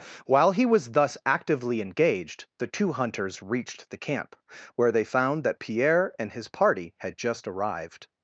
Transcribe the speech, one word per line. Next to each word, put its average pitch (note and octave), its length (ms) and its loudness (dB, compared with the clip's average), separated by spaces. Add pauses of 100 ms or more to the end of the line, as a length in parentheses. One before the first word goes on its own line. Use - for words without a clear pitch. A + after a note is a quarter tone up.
(240)
While C#3+ 260 6
he G3+ 140 2
was F#3+ 260 2
thus C#3+ 340 2
actively B2+ 560 0
engaged G2 640 0 (140)
the B2 80 -2
two F#3+ 260 0
hunters A2 480 -4
reached A2 480 -6
the G2+ 80 -12
camp, - 380 -6 (400)
where A#2+ 160 4
they A2 120 2
found C3 400 0
that A#2+ 160 -2
Pierre D#3 580 0
and A2 140 -6
his A#2 160 -12
party G2 500 0
had F#2 200 -8
just A#2 320 -4
arrived. F#2 600 -6 (160)